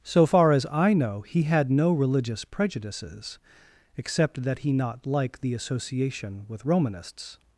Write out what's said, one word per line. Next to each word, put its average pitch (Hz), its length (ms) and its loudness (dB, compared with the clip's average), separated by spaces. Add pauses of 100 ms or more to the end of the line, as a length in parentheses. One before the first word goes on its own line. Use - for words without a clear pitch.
So 170 220 6
far 160 300 6
as 135 180 2
I 170 220 2
know, 107 300 0
he 170 200 -2
had 147 280 2
no 151 200 4
religious 131 540 0
prejudices, - 920 -8 (580)
except 139 480 -2
that 131 140 -2
he 143 140 -2
not 123 340 -4
like 135 340 -2
the 123 140 -4
association 120 920 -6
with 110 180 -12
Romanists. 131 760 -2 (200)